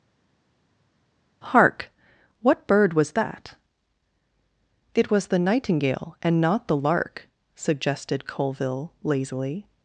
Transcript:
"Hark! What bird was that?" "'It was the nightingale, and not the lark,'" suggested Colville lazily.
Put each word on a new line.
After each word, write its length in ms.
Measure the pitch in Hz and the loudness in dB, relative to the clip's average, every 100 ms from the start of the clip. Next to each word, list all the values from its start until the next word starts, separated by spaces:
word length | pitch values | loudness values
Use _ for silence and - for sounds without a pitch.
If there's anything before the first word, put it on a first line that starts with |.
| _ _ _ _ _ _ _ _ _ _ _ _ _ _ - | _ _ _ _ _ _ _ _ _ _ _ _ _ _ 2
"Hark! 460 | 247 180 - - _ _ _ _ _ | 4 4 2 -18 _ _ _ _ _
What 260 | 233 330 - | 0 0 2
bird 260 | 196 202 | 2 4
was 200 | 160 151 | 2 0
that?" 420 | - 170 - - - _ _ _ _ _ _ _ _ _ _ _ _ _ | -2 -4 -8 -20 -20 _ _ _ _ _ _ _ _ _ _ _ _ _
"'It 160 | - 226 | -2 0
was 200 | 208 - | 0 0
the 100 | 185 | 0
nightingale, 760 | 175 247 - 156 139 - 165 - | 2 0 0 0 0 -4 -8 -6
and 180 | 170 165 | 0 2
not 280 | 165 220 - | 2 0 0
the 100 | 147 | 0
lark,'" 520 | 143 170 - - - _ _ | 2 0 -2 -10 -20 _ _
suggested 720 | - - 143 - 139 - 139 - | -6 -4 -2 -2 -4 -4 -6 -6
Colville 680 | - 139 135 131 131 160 _ | -6 -6 -4 -4 -4 -10 _
lazily. 640 | 156 139 135 131 135 170 - _ | -4 -2 -4 -6 -6 -8 -12 _